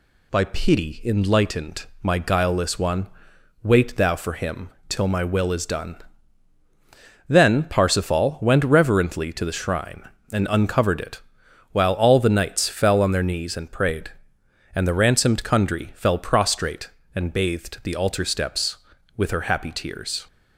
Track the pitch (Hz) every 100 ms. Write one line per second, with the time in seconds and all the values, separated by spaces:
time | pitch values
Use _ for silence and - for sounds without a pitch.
0 | _ _ _ 101 95 - - 131 80 -
1 | 120 104 98 107 104 - 76 - - -
2 | 92 87 85 92 90 90 85 - 90 90
3 | 95 - - - _ _ 104 120 120 -
4 | 92 85 - 80 82 90 90 _ - -
5 | 98 92 90 95 90 87 - 80 85 85
6 | - _ _ _ _ _ _ _ _ -
7 | - _ - 156 131 123 156 - 92 101
8 | - 78 117 147 110 139 143 151 147 98
9 | 87 - 80 - 85 - - 87 - -
10 | - _ _ 107 98 107 107 - 107 82
11 | - - - _ _ _ _ 104 92 95
12 | 117 131 117 104 87 - - - 107 101
13 | 98 95 90 87 82 87 82 - 92 80
14 | - - _ _ _ _ _ - 90 87
15 | 113 127 127 110 - 117 98 85 - -
16 | 98 90 - 113 98 - 82 - - _
17 | _ 95 87 95 92 85 - - - 87
18 | 95 - 87 - 69 - - - _ _
19 | _ - 95 85 76 82 80 - - -
20 | - - - _ _